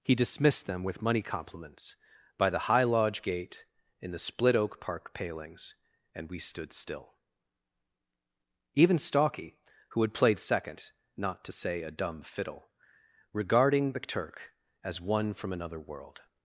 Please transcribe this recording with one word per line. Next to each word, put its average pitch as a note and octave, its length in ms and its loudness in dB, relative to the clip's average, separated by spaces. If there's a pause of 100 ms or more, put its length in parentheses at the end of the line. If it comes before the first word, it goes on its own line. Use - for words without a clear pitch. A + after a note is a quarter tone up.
He B2+ 120 4
dismissed C#3 500 4
them F#2 180 -4
with F#2+ 180 -4
money A2+ 200 2
compliments E2 720 -10 (420)
by G2 120 4
the F2 100 -2
high B2 240 4
Lodge A2+ 380 0
gate F2+ 440 -6 (340)
in F2+ 120 -8
the E2+ 80 -4
split A#2+ 360 2
oak G#2+ 260 0
park - 320 -10
palings D#2+ 640 -10 (400)
and E2+ 140 -10
we F2+ 100 -10
stood - 320 -4
still; - 420 -6 (1600)
even F3 240 6
Stalky, - 640 0 (300)
who A2+ 120 0
had G#2+ 120 2
played A2 260 4
second, - 520 -2 (260)
not G2 260 -4
to F2+ 100 -4
say F2 300 0
a D#2+ 80 -8
dumb, D#2+ 320 -6
fiddle, - 460 -10 (640)
regarding C3 640 2
McTurk - 420 -6 (480)
as F2 160 -6
one G#2+ 340 0
from G2 180 -6
another E2+ 280 -8
world. C#2+ 420 -14 (240)